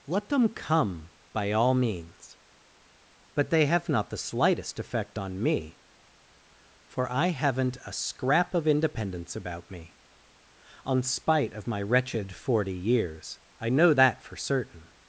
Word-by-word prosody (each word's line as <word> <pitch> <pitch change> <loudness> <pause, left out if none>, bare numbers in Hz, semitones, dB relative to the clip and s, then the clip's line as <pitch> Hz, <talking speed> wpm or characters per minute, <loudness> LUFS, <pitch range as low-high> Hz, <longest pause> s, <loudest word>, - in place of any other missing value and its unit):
Let 200 +7 -2
them 255 -6 +4
come, 100 - -1 0.2
by 105 -1 -1
all 115 +4 +4
means; 100 -10 -3 1.0
but 145 - +1
they 160 -2 +5
have 170 +2 +1
not 105 - 0
the - - -7
slightest - - 0
effect - - -4
on 95 0 -6
me! 80 -7 -1 1.1
for 125 0 -3
I 145 +8 +2
haven't 130 -5 0
a - - -10
scrap 155 +9 +1
of 165 -3 0
independence 110 - -1
about 85 0 -8
me, 85 -3 -14 0.9
on 130 -1 +1
spite 145 +4 +1
of 105 +2 -9
my 105 -4 -2
wretched 115 -3 0
forty 105 -7 -1
years, 90 -4 -1 0.2
I 115 - -3
know 155 +6 +6
that 130 -1 +5
for - - -15
certain. 100 -12 -4
125 Hz, 145 wpm, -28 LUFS, 95-150 Hz, 1.1 s, know